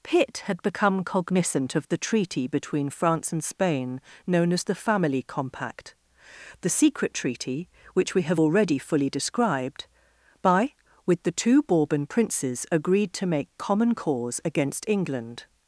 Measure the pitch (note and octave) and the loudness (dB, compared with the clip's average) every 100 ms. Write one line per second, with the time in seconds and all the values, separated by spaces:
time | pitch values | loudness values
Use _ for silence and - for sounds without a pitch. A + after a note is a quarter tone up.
0 | - F4 - - - F#3 G3+ - G3+ F#3+ | 0 0 0 -2 -6 -4 -4 0 0 2
1 | F3+ F#3+ E3+ F3+ E3 D3 C3 D#3+ - - | 0 -2 2 0 2 -2 0 -2 -2 -4
2 | - A3+ E3+ D3+ B2+ C#3+ - D3+ C#3+ - | 0 0 0 -2 -2 -2 -2 -2 -2 0
3 | E3+ D#3+ - E3 - - F#3 C#3+ B2+ B2+ | 0 0 -2 -4 -6 -2 0 0 -4 -8
4 | - - - F3 F3 F3 - F#3 - G#3 | -12 -12 0 2 4 0 -2 -4 0 2
5 | D#3+ C3+ - - C3 - B2 - - _ | 2 0 -4 -6 -6 -6 -10 -10 -20 _
6 | _ _ - - - - F3+ - D4+ - | _ _ -20 -20 -20 -6 -2 4 2 2
7 | - - C#3 A#2+ - C3 F3+ _ - F#3 | -4 -2 -4 -4 -6 -6 -8 _ -4 -2
8 | - F#3+ D#3+ E3+ D#3 F#3 G3+ C#3 - D#3 | 2 0 2 4 4 4 2 0 0 0
9 | C#3 - - - A#3 C3+ B2+ - - _ | 0 -2 -4 0 0 0 -4 -10 -20 _
10 | _ _ _ _ F#3+ F3+ C4 _ _ _ | _ _ _ _ 4 4 2 _ _ _
11 | - F3 F3+ - A#3 C4+ - E3+ D3 D3 | 0 0 0 -2 4 4 4 2 2 0
12 | C#3+ - G#3+ - C3 B2 - E3 E3+ G3 | 0 -2 0 -2 -4 -6 -2 -2 2 2
13 | G#3 - F#3 D#3 - - - G3+ A#3+ A3+ | 0 -2 -2 -2 -4 -10 -2 2 2 0
14 | - B2+ A#2+ - D#3+ D3+ C#3 - - G3+ | -2 -2 -4 -4 -4 0 -2 -2 -2 -2
15 | D3+ C3 A2+ A#2+ - _ | -2 -4 -8 -16 -20 _